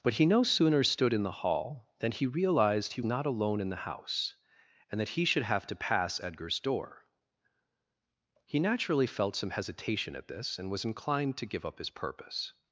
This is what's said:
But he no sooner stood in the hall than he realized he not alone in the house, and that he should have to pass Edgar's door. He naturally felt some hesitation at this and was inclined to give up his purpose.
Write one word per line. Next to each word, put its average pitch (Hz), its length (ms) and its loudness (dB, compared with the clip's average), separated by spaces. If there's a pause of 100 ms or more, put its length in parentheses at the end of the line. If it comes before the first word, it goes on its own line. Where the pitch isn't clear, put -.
But 117 120 4
he 156 100 6
no 214 180 6
sooner 156 400 4
stood 120 300 2
in 104 100 2
the 95 80 0
hall 92 680 -2
than 113 120 0
he 135 140 -2
realized 123 680 2
he - 100 -4
not 123 220 0
alone 107 360 0
in 95 80 -2
the 90 80 -4
house, - 580 -6 (560)
and 104 80 -2
that 107 100 0
he 175 140 -2
should 147 200 2
have 104 240 0
to 98 80 -6
pass - 460 0
Edgar's 82 380 -6
door. 120 460 -4 (1400)
He 147 140 0
naturally 175 460 2
felt 101 300 -2
some 98 160 -4
hesitation - 640 -6
at 67 120 -12
this 98 300 -8
and 95 140 -6
was 101 140 -4
inclined 139 520 -2
to 120 80 -6
give 92 200 -6
up 80 120 -8
his - 120 -10
purpose. - 640 -10 (180)